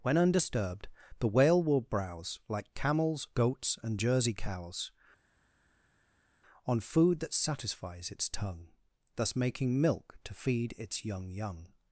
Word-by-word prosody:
When 135 +6 +3
undisturbed, 165 - +2 0.3
the 115 - +2
Whale 145 - +7
will 145 -4 +4
browse 95 -6 -5
Like 105 -2 -6
camels, 155 0 +1
goats, 125 +1 +2
and 110 -3 -3
Jersey 120 +1 +3
cows, 90 -3 -7 1.7
On 120 -2 +2
food 165 - +4
that 160 - -5
satisfies 90 - -2
its - - -1
tongue, 85 -5 -7 0.5
Thus - - 0
making 125 +1 +1
milk 160 -6 +1
to 100 +1 -11
feed 120 0 -1
its 110 -3 -6
young 95 -4 -6
young. 95 -2 -9
115 Hz, 130 wpm, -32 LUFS, 95-140 Hz, 1.7 s, Whale